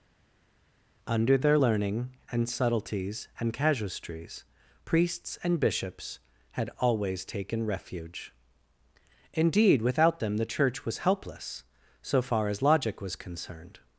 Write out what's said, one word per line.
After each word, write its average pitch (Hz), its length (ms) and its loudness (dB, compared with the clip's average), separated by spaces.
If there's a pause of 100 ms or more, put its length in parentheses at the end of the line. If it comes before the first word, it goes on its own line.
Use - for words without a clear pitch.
(1080)
Under 113 280 4
their 147 220 4
learning, 117 560 2 (180)
and 117 200 0
subtleties, 110 880 -2
and 113 140 0
casuistries, 107 920 -4 (400)
priests - 580 0
and 175 160 0
bishops - 600 -2 (320)
had 117 280 -4
always 104 460 0
taken 110 400 -4
refuge. 90 680 -6 (1000)
Indeed, 165 480 4
without 156 400 2
them, 104 160 0
the 113 80 2
Church 127 400 0
was - 140 -4
helpless, - 640 -4 (380)
so 131 200 2
far 110 260 0
as 104 140 -2
logic 139 400 2
was 98 160 -6
concerned. 82 640 -12 (200)